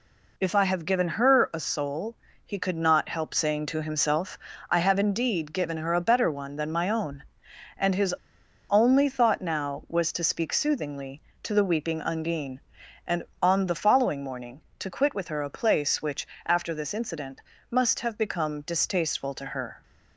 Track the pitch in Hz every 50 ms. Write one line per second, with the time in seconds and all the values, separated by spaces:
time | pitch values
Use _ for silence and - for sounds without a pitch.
0 | _ _ _ _ _ _ _ _ 190 180 - 202 196 185 190 175 160 175 190 180
1 | 180 170 - 185 233 269 269 254 208 - - 165 - - - 151 143 143 143 160
2 | 196 226 - _ _ - - - _ - 208 185 - 190 175 165 165 160 160 151
3 | - - - 165 160 - - - - 151 151 151 151 147 - 156 156 156 156 151
4 | - 156 151 160 190 - - - - - - - - - - 175 170 190 190 190
5 | 208 208 190 220 254 254 214 170 156 156 - 185 175 147 165 160 156 165 170 175
6 | 175 226 233 254 233 175 143 139 139 139 143 147 151 156 160 170 175 190 220 226
7 | 185 147 139 139 - - _ _ _ - - - - - - - - 196 185 190
8 | 202 185 - - _ _ _ _ _ _ _ _ _ - 196 208 233 247 262 269
9 | 285 277 - - 240 226 196 - 190 170 160 151 147 143 139 143 - - 165 170
10 | 165 - - - - - - - 165 156 - - - 294 302 220 160 147 143 139
11 | 139 135 135 - _ - _ _ - - 208 208 202 185 170 156 - 165 160 160
12 | 156 160 165 160 156 165 170 160 143 135 131 131 _ _ - - - - - -
13 | _ - 175 175 - _ _ _ - 180 190 196 190 175 175 - - 208 240 269
14 | 254 196 147 139 139 135 131 123 123 120 - 160 _ _ _ _ - 190 - -
15 | 277 294 - 208 180 - 156 151 143 139 - - - 226 196 156 147 - - -
16 | - 151 139 - - - - - - - 175 175 - 175 160 151 147 147 - 220
17 | 240 - 165 151 139 135 135 - _ _ - _ _ _ 233 247 247 240 - -
18 | - 240 214 - 220 208 - 180 156 156 151 147 147 - 170 160 - - - 180
19 | 165 - - - - 139 135 - 135 135 - 135 127 113 - - _ _ _ _
20 | _ _ _